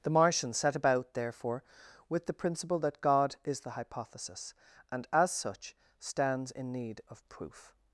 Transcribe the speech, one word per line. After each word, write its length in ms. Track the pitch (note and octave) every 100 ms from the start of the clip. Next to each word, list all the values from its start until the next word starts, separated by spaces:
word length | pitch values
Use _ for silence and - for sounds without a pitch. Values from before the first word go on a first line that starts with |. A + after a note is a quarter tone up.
The 60 | D3
Martian 440 | D#3+ E3 D#3+ B2+
set 220 | A2+ D3
about, 380 | C#3 C3+ B2+ C3
therefore, 500 | C3 A#2+ - A#2+ B2 _ - - - _
with 160 | E3
the 80 | -
principle 460 | E3 F3+ E3+ E3+ F3
that, 220 | D3+ -
"God 340 | D3 C#3 C#3 -
is 180 | - C3+
the 100 | B2+
hypothesis, 840 | A#2+ A#2 - A2 - - F#2 - _ _ - _
and 160 | B2+ A#2+
as 180 | D#3 F3+
such, 440 | - A2 G2 - _ _ _
stands 520 | - - C#3 C3 C3
in 220 | C3+ B2+
need 300 | B2+ A#2 G#2+ _
of 180 | A2 _
proof." 440 | - D#2+ - - _ _